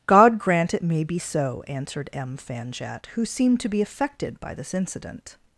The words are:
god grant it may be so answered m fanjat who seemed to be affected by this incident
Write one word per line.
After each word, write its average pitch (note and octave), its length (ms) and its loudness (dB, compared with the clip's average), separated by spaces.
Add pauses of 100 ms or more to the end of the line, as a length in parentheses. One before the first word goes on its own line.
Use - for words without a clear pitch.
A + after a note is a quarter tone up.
god A3 320 8
grant E3+ 340 2
it G#3 100 -2
may E3 200 0
be E3+ 160 -4
so C3+ 480 -4
answered C#3 460 -8
m C3 240 -8
fanjat A#2+ 760 -10
who A3+ 100 0
seemed B3 360 2
to A#3+ 80 -6
be G#3 140 0
affected - 580 -6
by - 140 -12
this - 220 -12
incident - 640 -8 (200)